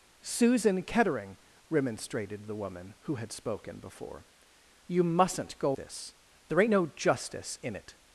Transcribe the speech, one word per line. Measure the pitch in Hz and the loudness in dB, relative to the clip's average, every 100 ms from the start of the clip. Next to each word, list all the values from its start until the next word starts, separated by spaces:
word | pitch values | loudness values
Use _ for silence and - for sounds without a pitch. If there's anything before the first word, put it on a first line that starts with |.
| _ _ | _ _
Susan | - - 240 247 208 185 | -8 4 4 6 4 2
Kettering!" | - 226 214 127 98 95 _ _ _ | 0 2 2 0 -6 -16 _ _ _
remonstrated | 160 135 107 - 127 98 104 104 | 2 2 -4 -6 -6 -6 -8 -8
the | |
woman | 107 98 87 92 110 | -6 -6 -8 -14 -12
who | - | -6
had | 127 113 | -6 -6
spoken | - 123 101 - 101 | -8 -6 -6 -8 -14
before, | 104 - - 71 - _ _ _ _ _ - | -14 -14 -14 -14 -18 _ _ _ _ _ -2
"you | 180 | 2
mustn't | 175 170 185 - 117 - | 4 4 4 2 -8 -4
go | 147 | -2
this. | 135 78 - - _ _ _ _ | -2 -8 -14 -14 _ _ _ _
There | 160 | 2
ain't | 226 | 6
no | 202 165 | 4 2
justice | - 180 127 - - - - | 0 2 2 -2 -10 -10 -8
in | 131 | -8
it." | 95 - - _ | -8 -12 -20 _